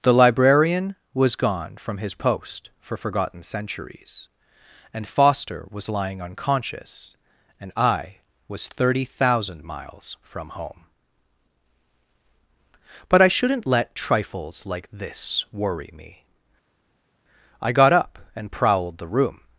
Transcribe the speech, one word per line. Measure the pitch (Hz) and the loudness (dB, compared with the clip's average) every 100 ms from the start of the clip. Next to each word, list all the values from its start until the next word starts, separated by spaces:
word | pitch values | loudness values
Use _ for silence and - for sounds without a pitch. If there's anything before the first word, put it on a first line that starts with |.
The | 131 | 6
librarian | 123 123 120 131 143 165 175 190 196 _ | 6 6 6 4 4 2 0 -4 -10 _
was | 131 131 | 0 2
gone | - 117 90 80 101 | 2 0 -2 -6 -10
from | - 98 | -10 -6
his | 101 | -6
post | - 131 104 - - - _ | -2 0 -2 -6 -16 -16 _
for | - 110 | -12 -8
forgotten | 110 98 95 87 | -4 -4 -4 -8
centuries, | - 104 107 - - - - - - _ _ _ _ - _ | -10 -8 -8 -10 -12 -14 -12 -14 -14 _ _ _ _ -20 _
and | 113 107 | -12 -6
Foster | - 143 143 - 82 82 | 4 4 4 -6 -8 -10
was | 101 107 | -6 -4
lying | 104 95 95 | -2 -4 -6
unconscious, | 90 90 - 139 - - - - - - _ _ _ _ | -10 -6 -2 -2 -4 -12 -14 -14 -16 -20 _ _ _ _
and | 95 | -10
I | 107 123 92 87 98 _ _ - | 0 2 0 -6 -18 _ _ -10
was | 101 - | -6 -6
thirty | - 127 127 | 0 0 0
thousand | 127 - 127 120 98 82 | -4 0 2 2 -2 -8
miles | 78 73 69 - - - | -12 -12 -12 -14 -14 -16
from | _ 90 82 | _ -12 -10
home | - 80 - _ _ _ _ _ _ _ _ _ _ _ _ _ _ _ _ _ _ _ _ _ - - | -10 -12 -12 _ _ _ _ _ _ _ _ _ _ _ _ _ _ _ _ _ _ _ _ _ -20 2
but | 185 | 6
I | 185 | 6
shouldn't | - 254 269 139 | 6 0 0 2
let | 120 - | 2 0
trifles | - - 113 101 95 87 - 95 | -6 0 0 0 -8 -8 -8 -6
like | 90 - | -8 -8
this | 101 92 - - - - | -12 -4 2 2 2 -6
worry | 104 104 82 - | -4 -2 -2 -8
me.... | 78 82 - _ _ _ _ _ _ _ _ _ _ _ _ _ _ | -16 -20 -20 _ _ _ _ _ _ _ _ _ _ _ _ _ _
I | 113 | -2
got | 120 135 | 6 6
up | 175 - - - | 6 0 -12 -18
and | - 104 | -12 -12
prowled | - 117 98 87 85 | 0 2 4 0 -8
the | 85 | -4
room. | 113 135 85 _ | 0 0 -4 _